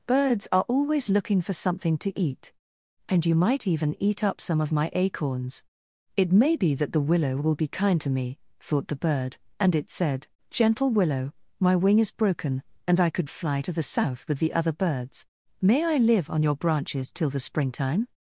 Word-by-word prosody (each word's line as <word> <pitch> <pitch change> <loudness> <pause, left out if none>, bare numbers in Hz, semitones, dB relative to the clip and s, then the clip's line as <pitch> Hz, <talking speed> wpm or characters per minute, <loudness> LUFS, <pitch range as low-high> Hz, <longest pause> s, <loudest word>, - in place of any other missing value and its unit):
Birds 255 -4 +2
are 185 0 +3
always 285 0 +1
looking 200 -1 +2
for 185 +3 -4
something 175 -2 +1
to 195 +6 -4
eat, 150 -8 -4 0.5
and 180 -3 +2
you 165 -1 +2
might 220 +8 +2
even 155 -4 0
eat 205 +2 0
up 200 -2 0
some 165 -3 +1
of 155 0 -2
my 155 +1 +1
acorns." 135 -9 -2 0.5
"It 185 -2 +2
may 255 - +6
be 175 - +1
that 145 +1 -2
the 155 -3 +1
willow 150 -5 +1
will 155 +2 +1
be 155 +1 -2
kind 185 +1 0
to 145 - -2
me," 130 +1 -3 0.2
thought 145 -3 -2
the 145 -3 -6
bird, 135 -6 -1 0.2
and 185 -4 +3
it 150 - -2
said, 145 -6 -2 0.2
"Gentle 230 +3 +2
willow, 150 - 0 0.3
my 185 -1 +4
wing 195 +4 +4
is 225 -3 +2
broken, 155 - -1 0.2
and 180 +1 +3
I 170 -2 +3
could 160 -5 -3
fly 145 -5 -3
to 180 - -3
the 165 -1 -1
south 130 -3 0
with 150 -3 -2
the 160 - 0
other 165 -1 0
birds. 145 -7 -3 0.3
May 235 - +4
I 320 -2 +1
live 225 - +3
on 155 -1 0
your 145 -2 +1
branches 145 -4 -1
till 160 -5 0
the 140 0 -3
springtime?" 140 - -1
165 Hz, 200 wpm, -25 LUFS, 145-200 Hz, 0.5 s, may